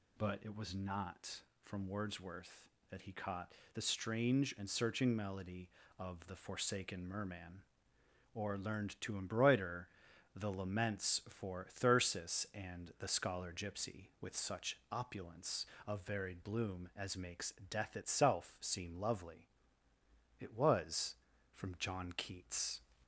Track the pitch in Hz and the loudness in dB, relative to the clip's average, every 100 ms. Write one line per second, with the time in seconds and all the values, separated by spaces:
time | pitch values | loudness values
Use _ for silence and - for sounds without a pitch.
0 | _ - 107 98 110 104 101 95 98 101 | _ -2 -2 -2 -6 -8 -6 -4 -2 -2
1 | 90 - - - - _ - 101 95 101 | -4 -8 -10 -10 -14 _ -8 -6 -2 -2
2 | 104 101 90 87 90 - - _ _ 95 | -2 -4 -8 -10 -12 -18 -20 _ _ -10
3 | - 92 - 90 87 - - - - - | -8 -6 -4 -2 -6 -14 -10 -4 -2 0
4 | 113 113 117 135 135 - 98 - 117 110 | 0 2 6 6 4 -2 -4 2 2 4
5 | 131 113 101 98 92 90 90 - - - | 4 4 0 -4 -6 -8 -10 -16 -20 -6
6 | 92 87 85 92 - 92 - 98 90 92 | -6 -6 -10 -10 -6 -4 -2 -2 -4 -6
7 | 90 101 98 87 87 95 - _ _ _ | -4 -4 -4 -6 -10 -14 -18 _ _ _
8 | _ - _ 113 104 98 98 107 101 - | _ -20 _ -2 0 0 0 0 0 -2
9 | - 101 95 110 139 120 90 87 90 - | -4 -2 0 8 8 8 4 -4 -10 -18
10 | - - - 95 104 95 92 104 113 95 | -20 -20 -16 -4 -2 0 0 2 2 2
11 | - - - - 98 90 92 - 123 123 | 0 -2 -4 -8 -6 -6 -8 4 8 8
12 | - 95 82 - - 104 92 87 87 - | 6 0 -4 -4 -4 -6 -8 -8 -10 -6
13 | 98 - 101 90 90 87 101 - - - | -2 0 2 0 -2 -4 -6 -4 -8 -8
14 | 98 _ 101 - - 95 - - _ 113 | -18 _ -6 -4 -4 -4 -4 -8 _ -4
15 | 123 101 85 82 - - - - - 104 | -2 -6 -8 -8 -6 -4 -6 -8 -4 -4
16 | 90 101 95 90 104 113 110 90 90 - | 0 -2 -2 -4 -2 2 2 0 -8 -6
17 | 98 95 90 85 - - 101 107 107 107 | -4 -4 -6 -4 -6 -6 -4 -2 0 -4
18 | - - 143 90 - - - 101 87 85 | -2 6 8 6 -2 -10 -4 -4 -4 0
19 | 104 110 87 82 - _ _ _ _ _ | 0 0 -2 -14 -20 _ _ _ _ _
20 | _ - _ - 117 110 147 107 78 - | _ -20 _ -14 -10 4 6 6 4 -2
21 | - - _ _ _ - 92 87 - 92 | -4 -6 _ _ _ -6 -6 -2 -2 -2
22 | 90 87 - 90 - - - - - - | -4 -4 -6 -10 -6 -2 -2 -4 -12 -20